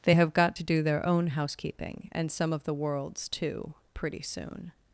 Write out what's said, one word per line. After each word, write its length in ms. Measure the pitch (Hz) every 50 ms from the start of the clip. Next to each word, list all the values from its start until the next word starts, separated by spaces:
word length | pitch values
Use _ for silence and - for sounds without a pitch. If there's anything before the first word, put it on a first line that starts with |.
| -
They 120 | 175
have 200 | 170 170 170 160
got 240 | - - 170 170 -
to 100 | - 170
do 180 | 160 165 160
their 220 | 151 156 151 147 -
own 220 | 180 175 170 175 165
housekeeping 840 | 135 156 147 143 - - - - - - - 82 - - - 180
and 180 | - - 165 156
some 220 | - - 170 160
of 120 | 160 151 -
the 100 | - 151
world's 540 | 143 151 147 143 139 139 147 - - - -
too, 460 | - - 175 147 - - - - 151 _ _ _ _
pretty 280 | - - 156 - -
soon." 500 | - - - - 80 - - - 175 175 - _ _ _